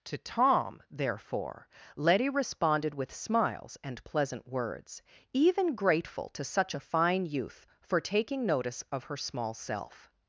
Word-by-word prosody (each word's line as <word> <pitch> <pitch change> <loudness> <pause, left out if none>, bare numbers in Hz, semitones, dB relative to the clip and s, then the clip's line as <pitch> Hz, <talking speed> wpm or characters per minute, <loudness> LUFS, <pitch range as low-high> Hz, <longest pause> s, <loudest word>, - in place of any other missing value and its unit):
To - - -6
Tom, - - +3
therefore, - - -4 0.3
Letty 180 - +5
responded 155 - +1
with 135 -2 -5
smiles 225 0 -1
and 130 -4 -9
pleasant 145 -3 -2
words, 125 -2 -5 0.3
even 340 +2 +4
grateful 185 -5 +1
to 145 - -7
such 190 +6 0
a 145 - -4
fine 175 +5 +2
youth 140 -7 -6 0.2
for - - +1
taking 230 +5 0
notice 125 -8 0
of 135 -2 -4
her 145 - -7
small 120 -5 -4
self. - - -8
160 Hz, 140 wpm, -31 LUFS, 135-215 Hz, 0.3 s, Letty